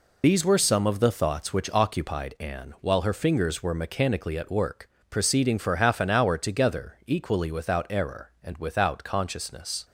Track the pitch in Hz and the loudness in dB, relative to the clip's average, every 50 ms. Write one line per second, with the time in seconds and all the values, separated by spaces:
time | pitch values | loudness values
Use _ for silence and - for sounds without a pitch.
0 | _ _ _ _ - 151 196 190 160 180 196 185 - - 110 101 101 104 101 98 | _ _ _ _ 4 4 4 4 4 4 4 4 4 2 2 2 2 2 2 4
1 | 120 117 - - - 78 73 73 - - - 95 - - - 107 107 101 - 92 | 2 2 2 2 0 0 0 -4 -6 -2 -2 -2 -2 0 2 2 2 2 0 -6
2 | 76 - 78 73 69 69 - _ - 73 69 65 65 69 71 _ - 87 95 92 | -4 -4 -6 -6 -6 -8 -10 _ -10 -10 -10 -10 -12 -14 -16 _ 0 2 2 2
3 | 82 107 98 - - 160 165 120 90 82 78 - - 87 82 80 82 - - - | 2 0 -2 0 0 2 2 4 2 0 0 -2 -4 -4 -2 -2 -4 -6 -2 0
4 | 135 135 107 90 - 85 78 80 - - 90 104 95 - - _ - _ _ _ | 0 2 0 -2 -2 -4 -6 -6 -6 -2 -2 -2 -2 -2 -4 _ -20 _ _ _
5 | _ _ - 110 98 - - 135 131 123 113 101 - 101 87 82 113 120 117 - | _ _ -4 -2 0 2 2 2 2 2 0 0 0 -2 2 4 4 2 4 2
6 | 95 92 104 123 127 95 85 80 - 107 98 131 131 117 95 - - - - _ | 0 2 4 4 4 4 2 0 -2 -4 0 2 2 2 2 -2 -8 -10 -18 _
7 | _ - 143 180 - - 113 92 85 80 78 80 82 - 90 87 - - 101 101 | _ -4 -4 -4 0 0 0 0 0 -2 -4 -4 -2 0 0 0 -2 -2 -2 -2
8 | 87 67 60 53 - - _ _ - - 85 71 80 80 - 104 101 87 71 - | -2 -2 -4 -12 -16 -18 _ _ -12 -12 -10 -6 -8 -4 0 2 2 2 0 -4
9 | - - - 98 92 - - - - - - - - - - - - _ | -8 -4 -2 -2 -2 -2 -6 -10 -10 -10 -12 -12 -10 -8 -8 -8 -8 _